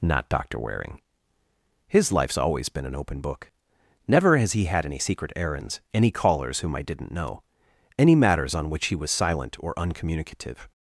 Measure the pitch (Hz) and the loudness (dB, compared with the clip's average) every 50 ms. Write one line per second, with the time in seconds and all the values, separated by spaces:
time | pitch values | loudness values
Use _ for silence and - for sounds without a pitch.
0 | - 82 76 65 - _ 76 67 - _ - 57 57 53 50 50 50 50 - - | 0 0 0 0 -2 _ -4 -4 -4 _ -8 -8 -8 -6 -8 -8 -10 -12 -14 -18
1 | _ _ _ _ _ _ _ _ _ _ _ _ _ _ _ _ _ _ - 208 | _ _ _ _ _ _ _ _ _ _ _ _ _ _ _ _ _ _ 4 4
2 | 185 - 98 80 67 65 - - 65 82 78 64 62 - _ 73 67 65 65 69 | 4 4 0 0 0 0 -2 -2 0 0 0 -2 -6 -6 _ -8 -8 -6 -8 -8
3 | 71 - 69 69 69 71 67 _ - _ _ _ _ _ _ _ _ _ _ _ | -8 -8 -10 -8 -8 -8 -10 _ -14 _ _ _ _ _ _ _ _ _ _ _
4 | _ - 117 175 185 185 160 135 113 95 - 107 98 80 92 85 78 73 71 69 | _ 2 2 4 6 6 4 4 2 0 0 0 0 0 0 -2 -2 -2 -6 -6
5 | - - 92 - - 76 - - 85 78 73 69 62 53 - - _ _ - 110 | -4 -4 -4 -4 -6 -10 -6 -6 -4 -4 -4 -6 -8 -10 -12 -14 _ _ 2 2
6 | 113 117 - - - 98 82 71 65 62 67 - - 82 71 69 71 - 80 - | 2 2 2 4 2 4 4 4 0 -4 -6 -4 -4 -4 -4 -4 -6 -8 -8 -10
7 | - - - 85 80 60 50 - _ _ _ _ _ _ _ _ _ _ _ - | -10 -10 -8 -6 -6 -8 -8 -12 _ _ _ _ _ _ _ _ _ _ _ 6
8 | 139 170 165 156 127 101 87 76 69 69 85 82 76 78 78 78 - - 104 78 | 8 8 8 8 8 6 6 4 2 -2 -2 -2 -2 -2 -4 -4 -4 -4 -4 -4
9 | 76 - - - 92 85 85 73 64 58 - - - 85 - - 85 87 80 - | -4 -4 -2 0 0 0 0 -2 -4 -8 -10 -10 -10 -8 -6 -4 -4 -4 -4 -4
10 | - 80 82 80 78 - - _ - - 62 - - - _ _ | -4 -4 -2 -4 -4 -8 -12 _ -12 -12 -12 -12 -16 -20 _ _